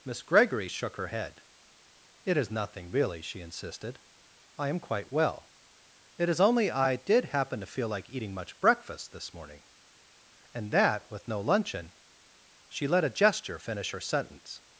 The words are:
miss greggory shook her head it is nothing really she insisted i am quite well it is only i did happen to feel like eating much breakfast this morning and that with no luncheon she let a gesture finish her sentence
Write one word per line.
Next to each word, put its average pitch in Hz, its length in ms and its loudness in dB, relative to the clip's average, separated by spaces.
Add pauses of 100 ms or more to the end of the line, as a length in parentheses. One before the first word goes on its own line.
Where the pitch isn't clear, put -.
miss 123 200 -8
greggory 165 460 6
shook - 280 -6
her 92 120 -6
head 101 360 -6 (800)
it 175 140 2
is 120 120 0
nothing 101 400 -4
really 98 320 0
she 92 200 -10
insisted 87 580 -10 (580)
i 143 120 -2
am 170 100 -2
quite 104 320 -4
well 139 400 0 (640)
it 170 140 0
is 160 100 0
only 226 300 6
i 131 260 2
did 208 300 2
happen 135 340 -2
to 98 60 -6
feel 117 220 -4
like 104 220 -4
eating 113 240 -6
much 92 260 -10
breakfast 202 520 2
this - 220 -12
morning 73 300 -14 (920)
and 107 180 -6
that 147 400 2
with - 160 -10
no 107 120 -2
luncheon 117 520 0 (760)
she - 200 -4
let 170 160 4
a 139 60 2
gesture 143 480 2
finish 104 380 -6
her - 80 -6
sentence - 640 -4 (180)